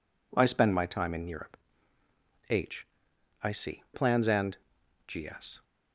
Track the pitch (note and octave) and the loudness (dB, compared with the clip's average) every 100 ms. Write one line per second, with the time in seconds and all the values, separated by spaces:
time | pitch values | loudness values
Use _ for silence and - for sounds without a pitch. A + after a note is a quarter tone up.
0 | _ _ _ - B2+ - A2 F2+ F2 - | _ _ _ 2 2 4 4 4 0 -2
1 | F2 E2 E2+ D#2+ - - _ _ _ _ | -4 -4 -6 -10 -12 -18 _ _ _ _
2 | _ _ _ _ _ G2+ E2 - - _ | _ _ _ _ _ 0 0 -12 -16 _
3 | _ _ _ _ G#2+ G2+ - - _ - | _ _ _ _ -4 -4 -6 -8 _ -2
4 | C3 A#2+ A2+ G#2 G2 G2 _ _ _ _ | 2 4 4 2 0 -6 _ _ _ _
5 | - F2 D2+ - - - _ _ _ | -12 -10 -10 -12 -16 -18 _ _ _